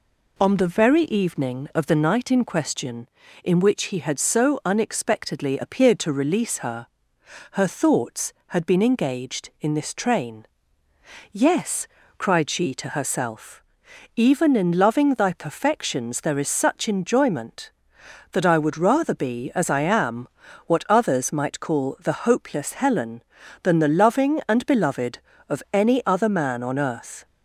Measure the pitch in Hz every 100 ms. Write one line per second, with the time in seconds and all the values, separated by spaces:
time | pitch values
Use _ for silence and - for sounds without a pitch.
0 | _ _ _ _ 196 196 180 196 226 320
1 | 320 208 180 - 131 127 147 165 156 156
2 | 156 226 - 254 233 170 143 - 131 117
3 | 120 _ - - - 175 202 - - 185
4 | - 139 - 226 262 294 180 208 - -
5 | - - - 147 143 135 - - 262 202
6 | 165 139 139 202 233 - 123 117 120 _
7 | _ _ _ - - - 185 - 320 208
8 | - - - _ _ 180 165 180 233 254
9 | 147 127 127 - - _ 151 151 - -
10 | 147 196 120 110 _ _ _ _ _ _
11 | - - - 196 285 330 - - - _
12 | _ _ - 175 151 - 151 127 147 151
13 | 127 - 120 110 - - _ _ _ -
14 | - - 233 277 320 247 180 170 202 294
15 | 285 254 196 - 151 - - - - 147
16 | 117 123 165 143 143 - 302 - - 196
17 | 175 240 285 147 113 - - _ _ _
18 | - - _ 190 180 165 151 156 180 294
19 | 330 - 135 120 127 - 170 143 156 220
20 | 135 117 123 _ - - - 165 - -
21 | - 131 - 151 143 - - 151 135 -
22 | - 151 - 247 - 151 - - 277 202
23 | 113 117 _ _ - - 190 165 151 160
24 | 220 269 277 311 - 220 - 262 156 127
25 | 123 - _ _ _ 151 - 196 220 254
26 | - 185 220 190 139 120 123 131 139 117
27 | - - - _